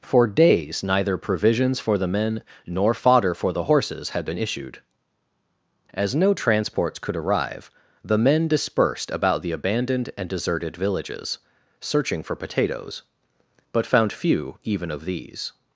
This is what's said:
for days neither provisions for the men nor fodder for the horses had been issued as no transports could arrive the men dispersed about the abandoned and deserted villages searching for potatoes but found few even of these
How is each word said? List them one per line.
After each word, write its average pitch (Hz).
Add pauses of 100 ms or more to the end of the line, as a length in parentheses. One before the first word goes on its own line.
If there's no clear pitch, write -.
for 123
days 101
neither 95
provisions 113
for 104
the 92
men 110 (220)
nor 95
fodder 117
for 92
the 85
horses 82
had 85
been 85
issued 71 (1120)
as 101
no 190
transports 107
could -
arrive 82 (320)
the 107
men 151
dispersed -
about 82
the 87
abandoned 117
and 92
deserted 85
villages 85 (420)
searching 101
for -
potatoes 76 (680)
but 113
found 113
few 85
even 90
of 76
these 85 (220)